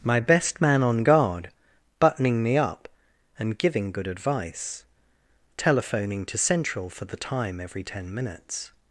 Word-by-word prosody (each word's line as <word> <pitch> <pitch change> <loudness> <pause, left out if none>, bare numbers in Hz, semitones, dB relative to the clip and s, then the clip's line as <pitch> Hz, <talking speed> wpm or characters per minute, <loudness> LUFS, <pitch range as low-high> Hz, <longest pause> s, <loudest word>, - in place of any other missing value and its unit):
My 120 +1 +3
best 165 +11 +3
man 140 -4 +5
on 120 -2 +2
guard, 110 - +4 0.5
buttoning 130 -7 +4
me 120 +4 +2
up 150 -1 -1 0.5
and 110 -1 -4
giving 110 - 0
good 95 0 -7
advice, 95 0 -5 0.7
telephoning 100 -3 0
to - - -7
Central 160 - +1
for - - -12
the - - -11
time 105 -9 -5
every 90 +2 -9
ten 95 -1 -10
minutes. 125 +2 -7
115 Hz, 140 wpm, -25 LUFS, 95-140 Hz, 0.7 s, man